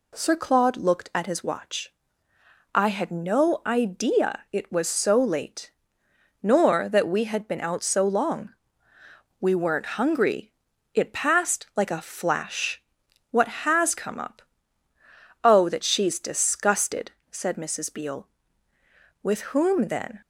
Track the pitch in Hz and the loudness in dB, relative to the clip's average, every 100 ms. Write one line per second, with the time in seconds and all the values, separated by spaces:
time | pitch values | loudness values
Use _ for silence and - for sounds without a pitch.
0 | _ - - 320 - 254 254 254 180 175 | _ -6 -2 -2 2 4 4 2 0 0
1 | - 175 175 175 170 - - - - _ | -2 -6 -4 -6 -6 -8 -8 -10 -10 _
2 | _ _ _ _ _ _ _ 190 208 196 | _ _ _ _ _ _ _ 2 2 0
3 | 175 170 170 233 320 - - 240 226 180 | -6 -4 0 2 4 2 0 0 -2 -2
4 | 247 453 277 - - 196 - 170 170 - | 2 2 2 -4 -6 -8 -2 -4 -2 -2
5 | 202 220 262 151 - - - _ _ _ | 2 4 4 -2 -4 -14 -18 _ _ _
6 | _ _ _ _ 196 285 294 170 202 208 | _ _ _ _ 2 6 6 4 2 2
7 | - 196 220 214 214 165 165 175 - 196 | 2 0 0 -4 -4 -6 -4 -4 0 2
8 | 196 196 311 76 - _ _ _ _ _ | 2 2 -2 -4 -10 _ _ _ _ _
9 | - - _ _ 185 185 170 151 - - | -20 -20 _ _ 0 2 2 -2 -4 -2
10 | 277 302 175 - - _ _ _ _ - | 0 2 0 0 -10 _ _ _ _ -2
11 | - - 285 339 339 - - - 202 165 | -2 -2 0 2 0 -6 -4 -4 -2 -4
12 | - - 175 151 - - - - _ _ | -8 -6 -2 -2 -4 -6 -6 -8 _ _
13 | _ _ _ 233 226 - 302 330 339 - | _ _ _ 0 0 -2 0 2 0 -2
14 | - - - _ _ _ _ _ _ _ | -10 -10 -12 _ _ _ _ _ _ _
15 | _ - - _ 233 208 170 165 - - | _ -20 -20 _ 6 6 4 -2 -2 0
16 | 190 - - - - - 202 202 - - | 0 -2 -6 -2 -2 2 0 2 -2 -4
17 | - _ _ - 190 175 156 - 151 151 | -8 _ _ -8 -6 -6 -8 -8 -8 -8
18 | 147 135 - _ _ _ _ _ _ _ | -8 -10 -14 _ _ _ _ _ _ _
19 | _ _ 190 208 - 277 349 381 202 143 | _ _ -4 -4 0 0 2 2 0 -2
20 | - - | -6 -12